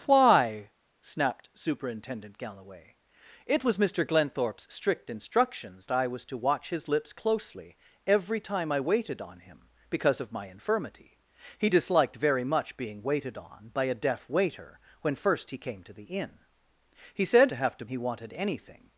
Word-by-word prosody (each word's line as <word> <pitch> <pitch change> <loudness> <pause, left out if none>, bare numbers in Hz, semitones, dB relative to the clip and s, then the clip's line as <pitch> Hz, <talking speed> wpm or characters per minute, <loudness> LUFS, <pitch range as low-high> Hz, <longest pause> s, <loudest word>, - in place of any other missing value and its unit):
"Why?" 120 - +6 0.3
snapped - - -2
Superintendent 115 -7 -5
Galloway. 95 -7 -14 0.5
"It 295 0 +1
was 235 -6 +3
Mister 195 -4 +3
Glenthorpe's 155 -5 0
strict - - -1
instructions 110 - -1
I 130 0 +2
was 125 -1 -4
to 130 - -7
watch 135 +3 0
his 170 -2 -2
lips 150 +1 -1
closely 220 -1 -2 0.3
every 205 +2 +3
time 190 -6 -3
I 145 - +2
waited 220 - -1
on 90 0 -13
him, 90 0 -24 0.2
because - - +2
of - - -8
my 100 - -8
infirmity. 110 - -5 0.4
He 210 - +3
disliked 170 - +5
very 140 -4 +1
much 155 +3 -1
being 105 -5 -9
waited 135 -2 -2
on 110 +2 -16
by 135 -1 0
a 130 -1 -1
deaf 110 - -3
waiter 175 +3 -2 0.2
when 150 -4 -1
first 195 -6 0
he 130 - -7
came 115 -8 -9
to - - -18
the 105 - -18
inn. 195 - -7 0.7
He 195 - 0
said 245 +7 +9
to - - -5
have 130 -3 -1
to 120 - -11
he 130 - -6
wanted 120 -2 -6
anything. 195 +4 -6
140 Hz, 170 wpm, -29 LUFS, 115-195 Hz, 0.7 s, said